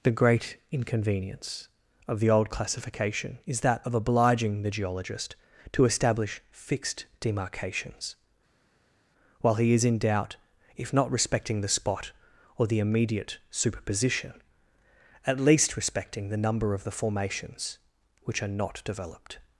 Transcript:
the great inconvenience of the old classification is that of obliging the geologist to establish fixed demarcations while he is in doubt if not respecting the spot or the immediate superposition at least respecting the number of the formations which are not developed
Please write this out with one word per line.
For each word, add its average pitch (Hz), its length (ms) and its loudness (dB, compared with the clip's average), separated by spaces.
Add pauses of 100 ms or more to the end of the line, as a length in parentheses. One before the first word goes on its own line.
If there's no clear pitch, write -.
the 123 220 4
great 117 320 2 (140)
inconvenience 107 960 -4 (400)
of 113 120 -4
the 110 120 4
old 107 180 4
classification - 960 -6
is 123 140 -4
that 123 240 0
of 120 100 -2
obliging 117 680 2
the 104 80 -2
geologist 95 680 -6 (360)
to 127 140 6
establish 113 640 0
fixed - 560 -6 (160)
demarcations - 960 -6 (1300)
while 113 120 4
he 117 200 4
is 117 100 4
in 117 160 4
doubt 104 380 0 (380)
if 127 160 -8
not 135 200 2
respecting 110 480 -2
the 98 80 -4
spot - 420 -4 (480)
or 117 80 4
the 107 140 2
immediate 107 580 0 (140)
superposition - 880 -2 (840)
at 131 140 0
least 147 380 6
respecting - 540 -4
the 107 140 0
number 110 300 2
of 95 80 -4
the 98 100 -6
formations - 840 -4 (460)
which - 180 -4
are 101 140 -4
not 101 280 -4
developed - 540 -10 (220)